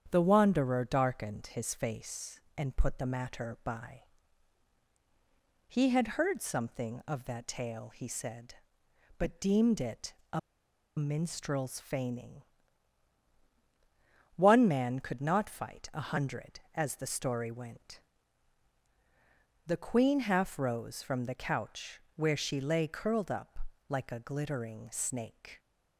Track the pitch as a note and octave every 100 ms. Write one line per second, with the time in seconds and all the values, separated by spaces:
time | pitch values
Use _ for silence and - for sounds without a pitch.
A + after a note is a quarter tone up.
0 | - F3+ F3 G#3 G#3 E3 B2+ B2+ B2 C#3
1 | C3 - G#2+ G#2 - - - - A#2+ A2
2 | - - - - _ - C#3 - C3+ -
3 | B2+ B2+ B2+ - A2+ G#2+ - A2+ A#2 B2+
4 | _ _ _ _ _ _ _ _ _ _
5 | _ _ _ _ _ _ _ - C4 B3
6 | A#3 - F4 D#4 - C#3 A#2 - A#2 A#2+
7 | - C#3+ B2 A#2 A#2+ - A#2+ A2+ A2+ -
8 | B2+ - B2 A#2 A#2+ - _ _ _ _
9 | _ - E3+ - G3 G3+ A3+ G#3+ A#2+ -
10 | - _ _ D#3+ _ _ _ _ _ -
11 | D3 D3 E3+ - - C#3 C3 - - C3+
12 | B2+ A#2+ A2+ A#2+ - _ _ _ _ _
13 | _ _ _ _ _ _ _ _ _ _
14 | _ _ _ - F#3+ A#3 A3+ C3+ B2 C3
15 | - C3+ C#3+ F#3+ G#3+ - A2 - - D#3
16 | B2+ C#3+ C3+ B2 - - _ - D3 -
17 | B2+ - C3+ A#2+ A#2 A#2 A#2+ A2+ - -
18 | _ _ _ _ _ _ _ _ _ _
19 | _ _ _ _ _ _ - E3+ - A#3
20 | C4 C#4+ A3 F#3 F#3+ - C3 A#2 A2 -
21 | - B2+ B2 B2+ - C#3 G2+ - - -
22 | _ - D#3 C#3+ - C#3+ C3+ E3 D#3 -
23 | G#3+ A3+ G3 A#2 - - - _ _ C#3
24 | - A#2+ A#2+ C#3+ D3 C3+ A2+ A2 A2+ -
25 | - B2+ A2+ _ - - _ _ _